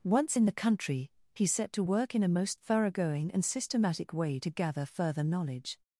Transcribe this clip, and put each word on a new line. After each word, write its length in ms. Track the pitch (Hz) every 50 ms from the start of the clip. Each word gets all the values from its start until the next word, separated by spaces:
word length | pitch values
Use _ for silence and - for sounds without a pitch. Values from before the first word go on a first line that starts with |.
| -
Once 320 | 180 208 262 302 311
in 120 | - 254 220
the 80 | 202
country, 580 | - - - 233 220 185 - - 139 131 131 - _ _ - _ _
he 140 | - 208
set 260 | 170 - - 220 - -
to 100 | 208
work 320 | 190 170 190 214 254 - -
in 80 | 226
a 60 | 202
most 340 | 180 170 175 190 190 - _
thoroughgoing 680 | _ - 220 220 214 202 180 - 175 160 147 147 151 180
and 140 | - 196 175
systematic 640 | - - 262 - - - 240 208 185 165 - 170 -
way 260 | - 160 165 151 139
to 120 | 131 - 170
gather 360 | 156 - 180 160 143 143 143
further 380 | - - - 180 160 143 156 147
knowledge. 560 | 156 170 180 170 139 127 123 123 - - _ _ _ _